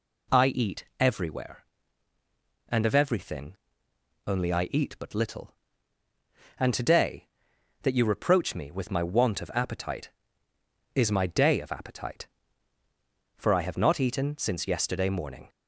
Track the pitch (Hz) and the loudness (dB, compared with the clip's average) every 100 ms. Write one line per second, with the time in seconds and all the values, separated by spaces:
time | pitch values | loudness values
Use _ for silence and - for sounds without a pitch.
0 | _ _ _ 123 135 - 110 85 - _ | _ _ _ 4 4 2 -2 -4 -14 _
1 | 131 - 82 64 - - _ _ _ _ | 0 2 -4 -4 -10 -16 _ _ _ _
2 | _ _ _ _ _ _ _ 113 110 135 | _ _ _ _ _ _ _ 0 4 2
3 | 147 107 - 71 71 95 _ _ _ _ | 2 -2 -4 -8 -8 -16 _ _ _ _
4 | _ _ - 95 87 87 90 143 147 - | _ _ -4 0 0 0 0 -2 -2 -6
5 | - 104 113 - - _ _ _ _ _ | -8 -4 -4 -6 -14 _ _ _ _ _
6 | _ _ _ _ - - 127 120 123 170 | _ _ _ _ -20 -2 0 2 4 4
7 | 87 71 _ _ _ _ _ _ - 127 | 4 -4 _ _ _ _ _ _ 0 2
8 | 110 101 - 185 - 90 73 87 90 90 | 2 2 4 2 2 -6 -6 -6 -2 0
9 | 85 104 123 98 82 120 127 - - 62 | 2 2 2 0 -4 -4 -4 -6 -6 -8
10 | - _ _ _ _ _ _ _ _ - | -10 _ _ _ _ _ _ _ _ 0
11 | 110 101 92 - 147 113 73 71 - - | 2 2 0 2 2 2 -2 -10 -10 -12
12 | - - - _ _ _ _ _ _ _ | -12 -10 -16 _ _ _ _ _ _ _
13 | _ _ _ _ 110 92 85 92 110 - | _ _ _ _ 2 2 0 0 2 2
14 | 131 135 143 147 - 87 - 87 - 90 | -2 -2 -4 -4 -4 -4 -4 -4 -2 -2
15 | 95 95 71 65 - _ | 0 -2 -4 -10 -18 _